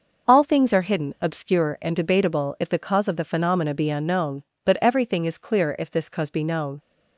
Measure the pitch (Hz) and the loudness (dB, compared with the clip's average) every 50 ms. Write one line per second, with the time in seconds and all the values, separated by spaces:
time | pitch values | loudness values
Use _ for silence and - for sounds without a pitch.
0 | _ _ _ _ _ - 247 277 294 - 294 277 262 233 208 185 175 180 208 170 | _ _ _ _ _ 6 6 6 6 4 2 2 2 4 2 0 0 0 -2 -2
1 | 147 139 - _ - 165 - - - - 185 175 160 151 143 - - 165 165 - | -2 -6 -6 _ -4 -4 -4 -6 -2 0 0 2 2 0 -4 -6 -6 -4 -2 -2
2 | - 160 185 190 196 175 160 151 143 143 143 _ - - - 170 - - 202 196 | 0 2 2 2 2 0 0 -2 -2 -4 -4 _ -4 -4 -4 -4 -2 0 0 0
3 | 208 214 170 160 156 - - 165 170 170 185 180 160 151 143 147 151 151 147 147 | 0 0 -2 -4 -4 -2 -2 -2 0 0 0 0 0 -2 -2 -2 -2 -2 -2 -2
4 | 151 165 180 185 165 143 139 143 - _ _ _ _ - 190 - - 240 247 269 | -2 0 0 0 -2 -2 -6 -8 -12 _ _ _ _ 0 2 4 2 2 2 2
5 | 247 - - 170 165 165 165 - - - 226 202 170 147 - - 160 - - 165 | 0 0 -2 -2 -2 -4 -4 -6 -6 -2 0 0 0 0 -2 -4 -8 -4 -4 -4
6 | 156 - - - 156 147 - 156 151 160 165 165 151 143 139 147 _ _ _ _ | -4 -4 -6 -6 -6 -4 -2 -4 -2 -2 -2 -4 -4 -6 -8 -12 _ _ _ _
7 | _ _ _ | _ _ _